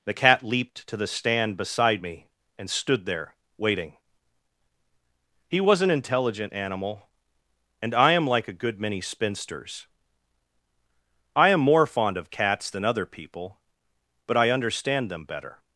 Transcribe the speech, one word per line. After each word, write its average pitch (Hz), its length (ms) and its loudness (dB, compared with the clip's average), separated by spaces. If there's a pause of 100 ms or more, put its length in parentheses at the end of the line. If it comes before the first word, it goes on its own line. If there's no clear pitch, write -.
The 104 80 -4
cat 127 320 4
leaped 123 440 -6
to 110 100 -8
the 104 100 -2
stand 113 500 -2
beside 107 460 0
me 85 260 -12 (300)
and 98 120 -12
stood 117 360 -2
there, 82 300 -6 (220)
waiting. 92 360 -2 (1500)
He 180 140 0
was 196 200 6
an 190 100 4
intelligent 127 640 0
animal, 98 560 -6 (720)
and 117 140 -4
I 131 160 6
am 170 160 2
like 120 200 0
a 104 60 -12
good 104 260 -6
many 104 220 -4
spinsters. - 840 -8 (1500)
I 165 140 6
am 185 120 4
more 147 260 6
fond 104 300 0
of 85 140 -10
cats 101 380 -2
than 98 140 -6
other 110 220 0
people, 87 520 -14 (680)
but 120 100 0
I 117 120 4
understand 127 600 -2
them 85 140 -8
better. 73 360 -12 (160)